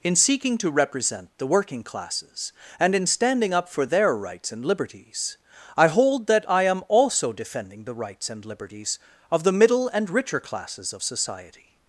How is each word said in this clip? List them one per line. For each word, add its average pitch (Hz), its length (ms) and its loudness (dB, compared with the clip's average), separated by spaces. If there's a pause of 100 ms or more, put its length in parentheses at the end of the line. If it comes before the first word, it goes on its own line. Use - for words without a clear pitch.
In 175 120 0
seeking 262 420 2
to 175 140 -2
represent 123 680 -2
the 135 80 -4
working 143 380 0
classes, - 680 -10 (260)
and 185 160 2
in 185 100 0
standing 233 480 0
up 175 160 0
for 143 160 -2
their 160 340 2
rights 92 360 -10
and 113 120 -10
liberties, 117 760 -4 (380)
I 160 120 8
hold 247 400 2
that 214 180 4
I 185 180 2
am 185 220 0
also 214 460 2
defending 107 520 -10
the 120 100 -10
rights 104 340 -10
and 107 160 -12
liberties 104 540 -10 (320)
of 165 120 2
the 190 100 4
middle 247 360 6
and 208 220 -2
richer 175 280 -2
classes - 540 -10
of 98 100 -12
society. - 760 -8 (140)